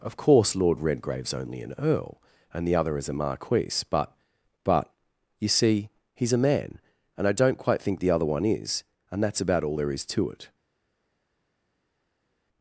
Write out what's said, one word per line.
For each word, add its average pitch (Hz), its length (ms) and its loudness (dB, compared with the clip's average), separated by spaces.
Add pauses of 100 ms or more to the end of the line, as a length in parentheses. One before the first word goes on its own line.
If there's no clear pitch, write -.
Of - 160 -10
course, 127 380 6
Lord 87 240 2
Redgrave's 65 540 -4
only 64 280 -8
an 60 160 -12
earl, 139 440 -4 (300)
and 85 160 -4
the 87 80 4
other 80 220 0
is 69 100 -6
a 76 60 -6
marquis, 71 560 -2 (200)
but 76 220 0 (520)
but, 87 280 2 (480)
you 104 80 -2
see, 107 420 0 (240)
he's 120 200 -2
a 123 40 2
man, 120 420 -2 (380)
and 95 100 0
I 101 40 4
don't 127 260 2
quite - 240 0
think 95 180 -2
the 90 120 2
other 82 140 4
one 76 200 0
is 64 380 -2 (300)
and 98 80 -2
that's 104 200 -2
about 87 220 2
all 76 120 -2
there 76 160 -2
is 69 160 -6
to 85 240 -2
it." - 200 -18 (2000)